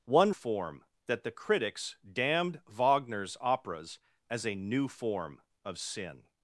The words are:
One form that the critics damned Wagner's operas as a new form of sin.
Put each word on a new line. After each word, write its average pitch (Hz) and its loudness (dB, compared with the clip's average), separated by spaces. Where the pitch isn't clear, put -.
One 180 8
form 92 -4
that 117 0
the 117 -4
critics - -2
damned 156 0
Wagner's 117 0
operas 98 -2
as 113 -4
a 104 -2
new 117 -2
form 92 -4
of 90 -8
sin. 80 -10